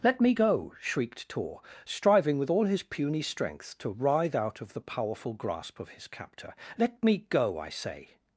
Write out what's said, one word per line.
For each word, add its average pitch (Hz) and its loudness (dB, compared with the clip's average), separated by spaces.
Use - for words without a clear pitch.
"Let 254 4
me 240 6
go!" 190 2
shrieked - -4
Tor, 80 -6
striving 156 4
with 139 0
all 196 4
his 196 0
puny 147 -2
strength - -8
to 120 -4
writhe 139 0
out 110 -2
of 104 -14
the - -8
powerful 110 -6
grasp 90 -8
of - -10
his - -18
captor. - -16
"Let 233 0
me 220 4
go, 113 2
I 76 -8
say!" 73 -10